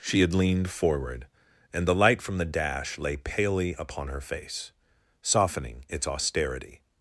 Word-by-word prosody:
She 95 Hz, -, +3 dB
had 90 Hz, -2 st, +5 dB
leaned 95 Hz, -1 st, +3 dB
forward, 65 Hz, -8 st, -1 dB, 0.4 s
and 85 Hz, +3 st, -2 dB
the 90 Hz, -, +5 dB
light 105 Hz, +5 st, +7 dB
from 100 Hz, -, -5 dB
the 85 Hz, -, 0 dB
dash 80 Hz, -, -2 dB
lay 70 Hz, 0 st, -3 dB
palely 95 Hz, +2 st, -1 dB
upon 70 Hz, -, -8 dB
her 70 Hz, 0 st, -7 dB
face, 70 Hz, -, -7 dB, 0.5 s
softening 65 Hz, +3 st, +2 dB
its -, -, -3 dB
austerity. -, -, -2 dB
90 Hz, 155 wpm, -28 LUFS, 70-95 Hz, 0.5 s, light